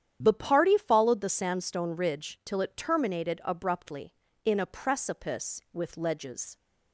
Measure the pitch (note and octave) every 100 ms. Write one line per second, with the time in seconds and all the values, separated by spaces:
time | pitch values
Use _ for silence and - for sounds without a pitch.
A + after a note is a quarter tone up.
0 | _ _ C3+ G#3 - C#4 F4 G4+ - A3
1 | A3+ A3+ G3 - F3+ F#3 - F3+ E3+ E3
2 | F3+ D3 - - - G3 G3 - - E4
3 | A#3 E3+ E3 E3+ - F3 F#3 F3+ - C#3+
4 | - _ _ _ A3 G#3 F3+ - C4 C4+
5 | - E3+ D#3+ B2 - - _ E3+ E3+ -
6 | E3 D#3 C#3 - - - _ _ _